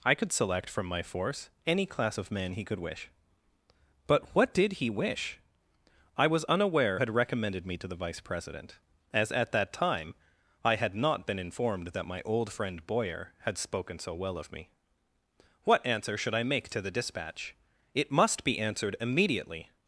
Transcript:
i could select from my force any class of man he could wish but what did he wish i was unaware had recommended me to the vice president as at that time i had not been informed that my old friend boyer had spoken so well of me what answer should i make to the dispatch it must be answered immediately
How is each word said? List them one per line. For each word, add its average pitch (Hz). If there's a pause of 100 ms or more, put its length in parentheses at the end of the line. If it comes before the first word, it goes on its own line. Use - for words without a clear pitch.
i 131
could 190
select 92
from 95
my 87
force 98 (180)
any 185
class 113
of 98
man 95
he 104
could 98
wish 80 (960)
but -
what 233
did 196
he 127
wish - (800)
i 143
was 160
unaware 160
had 117
recommended 107
me 90
to 95
the 92
vice 85
president - (340)
as 107
at 127
that 101
time 98 (500)
i 113
had 104
not 127
been 98
informed 90
that 87
my 90
old 110
friend 92
boyer 90
had 104
spoken 90
so -
well 90
of 73
me 78 (920)
what 226
answer 110
should 110
i 117
make 131
to 110
the 95
dispatch - (380)
it -
must 180
be 127
answered 107
immediately 110 (180)